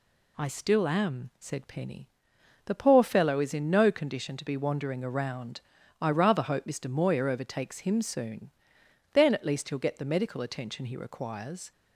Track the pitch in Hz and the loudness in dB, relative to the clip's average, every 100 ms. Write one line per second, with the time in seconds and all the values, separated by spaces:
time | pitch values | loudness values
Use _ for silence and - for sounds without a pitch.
0 | _ _ _ - 143 - - 214 165 170 | _ _ _ -8 -6 -4 2 2 4 0
1 | 202 127 123 _ - 135 - 143 127 - | 0 -4 -10 _ -10 -10 -8 -10 -10 -12
2 | 135 _ _ _ _ _ - 196 269 262 | -18 _ _ _ _ _ -8 2 8 8
3 | 226 202 156 139 143 151 151 190 220 - | 8 4 4 2 0 -2 2 4 4 2
4 | 147 131 - 135 147 139 143 143 139 127 | -8 -6 -8 -10 -6 -4 -2 -2 -4 -6
5 | 127 135 135 127 120 127 _ _ _ _ | -4 -4 -4 -6 -12 -14 _ _ _ _
6 | 160 151 190 190 139 139 - 147 131 135 | 0 4 4 4 0 -2 -4 -8 -4 0
7 | 185 143 135 127 131 - 131 - 175 220 | 2 2 0 -2 -6 -8 -8 -6 -2 -2
8 | 220 - 113 110 - _ _ _ _ _ | -2 -6 -8 -10 -16 _ _ _ _ _
9 | _ 277 285 208 156 147 - 139 151 - | _ 4 4 4 0 -2 -2 -2 -2 -4
10 | 139 165 220 139 120 - 113 - 127 131 | -2 0 0 -4 -8 -8 -10 -8 -8 -8
11 | - - 117 107 117 180 - _ _ | -10 -10 -8 -8 -10 -12 -14 _ _